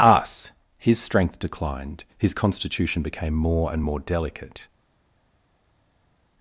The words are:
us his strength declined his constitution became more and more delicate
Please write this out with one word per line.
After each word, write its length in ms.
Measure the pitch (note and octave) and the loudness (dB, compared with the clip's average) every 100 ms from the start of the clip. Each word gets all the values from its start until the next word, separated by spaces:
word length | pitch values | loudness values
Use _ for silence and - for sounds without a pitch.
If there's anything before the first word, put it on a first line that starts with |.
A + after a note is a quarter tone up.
us 500 | A#2 G2+ - - - _ _ _ | 8 6 4 -8 -10 _ _ _
his 200 | A#2 A#2 | 2 2
strength 380 | - G#2 E2+ - | 2 2 2 -2
declined 680 | E2 - D#2 C2+ C#2 D#2+ - _ | -8 -6 -6 -6 -10 -14 -18 _
his 160 | G#2 | -2
constitution 680 | - G#2+ - - - E2+ F2 | 2 -2 -2 -6 -2 -2 -2
became 320 | D#2 - D#2+ | -4 -6 -4
more 360 | D#2 D#2+ E2 D#2+ | 0 0 0 0
and 120 | D#2 | -2
more 180 | D2 D2 | -2 -4
delicate 640 | - E2+ D2+ - - - - _ _ _ _ _ _ _ _ _ _ _ _ _ _ _ _ _ | -4 -4 -4 -10 -18 -18 -20 _ _ _ _ _ _ _ _ _ _ _ _ _ _ _ _ _